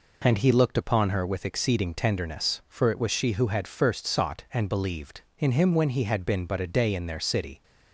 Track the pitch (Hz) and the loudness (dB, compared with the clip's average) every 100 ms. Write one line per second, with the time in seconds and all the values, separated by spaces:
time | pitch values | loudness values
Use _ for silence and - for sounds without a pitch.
0 | _ _ 127 107 131 120 123 - - 117 | _ _ 2 4 4 6 4 2 2 2
1 | 101 98 90 95 95 - - 117 90 82 | 2 0 -2 -2 -4 -4 0 0 0 0
2 | 117 95 82 76 - - _ - 120 95 | 0 0 -4 -4 -6 -6 _ 0 0 2
3 | 110 - 127 98 120 104 92 - 135 - | -2 -2 -2 0 0 0 -4 0 0 0
4 | - - 82 71 - 123 101 101 95 82 | -4 -2 -2 -6 -6 -4 0 0 -2 -4
5 | 71 - _ _ 143 127 185 165 151 127 | -10 -18 _ _ 0 2 4 2 0 0
6 | 104 107 90 98 87 95 90 127 117 95 | -2 -2 0 -2 -2 -4 0 0 2 0
7 | 87 80 - 107 78 69 _ _ _ | -4 -6 -4 -4 -4 -14 _ _ _